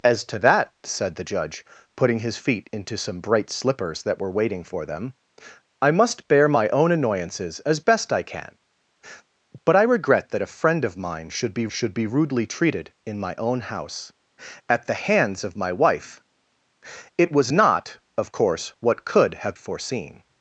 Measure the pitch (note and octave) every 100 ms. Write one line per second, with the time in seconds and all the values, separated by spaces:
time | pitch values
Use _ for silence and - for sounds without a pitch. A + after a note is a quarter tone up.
0 | B2 A2+ - G#2+ B2 G3 - _ - -
1 | G2 D#2+ F2 F#2+ D#2 - - - _ -
2 | B2+ A2+ A#2 - - G#2+ - A2 F#2+ G#2
3 | - F2+ F#2 A2 G2 - B2+ B2+ F2+ D#2
4 | G#2 - F#2+ G2 A2 F#2 E2 F2+ D2 D#2
5 | B2+ - _ _ - - _ _ C#3 E3+
6 | A#3 - _ C#3+ D3 C3+ G#2 C3 E3 E3+
7 | B2 G2 E2+ - F2+ - D3 D#3 - A3+
8 | - G2+ - E2 - _ _ _ _ _
9 | - - _ _ _ - - F#3 A3+ A#3+
10 | C3+ A2+ - G#2 F#2+ - D#3+ E3 A#2+ F2+
11 | F2+ D#2+ E2 - A#2 G2+ A2 - A2+ G#2
12 | A2 C3 D#3 B2+ A2 - E3+ G2 - _
13 | - G#2 F#2 - A2+ B2+ G#2+ G#2 D2 -
14 | - _ _ _ - - - A#2+ - G#2+
15 | - G#3 A2+ F#2+ G2+ G2+ F#2 F#2 D#3 E2+
16 | - - _ _ _ _ _ _ - -
17 | - - F3 C#3+ A#2+ E3 G3 F2 - -
18 | _ - G#2+ - G#2 E2 - _ A#2 A2+
19 | - G#3+ G2+ - G#2 F#2+ - - - B2
20 | G#2 D#2+ _ _